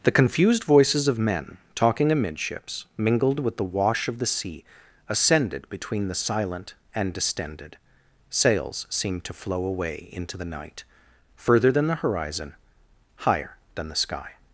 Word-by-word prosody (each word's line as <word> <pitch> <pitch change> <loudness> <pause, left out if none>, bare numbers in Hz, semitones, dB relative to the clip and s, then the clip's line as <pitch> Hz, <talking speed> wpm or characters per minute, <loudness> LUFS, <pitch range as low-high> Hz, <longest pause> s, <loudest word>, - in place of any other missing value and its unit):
The - - +5
confused 180 - +5
voices 145 -1 +6
of 130 -5 +2
men 105 -5 -2 0.2
talking 115 +7 +3
amidships 110 - -3
mingled 120 +6 +2
with 120 -6 -3
the - - -1
wash 100 +4 0
of 115 - -4
the 125 - -2
sea, 90 - -3 0.4
ascended - - +3
between 100 -2 -5
the 90 - -6
silent 100 -3 -3 0.2
and 95 -4 -2
distended 75 -2 -4 0.5
sails - - +2
seemed 90 -4 -2
to - - -8
flow 90 -1 -5
away 90 -3 -5
into 90 +2 -9
the 90 - -9
night, 80 -3 -11 0.5
further 120 +2 +5
than 145 +2 +2
the 165 - 0
horizon, 75 - -4 0.6
higher - - -1 0.2
than 80 -2 -7
the 80 - -12
sky. - - -2
105 Hz, 150 wpm, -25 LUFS, 90-130 Hz, 0.6 s, voices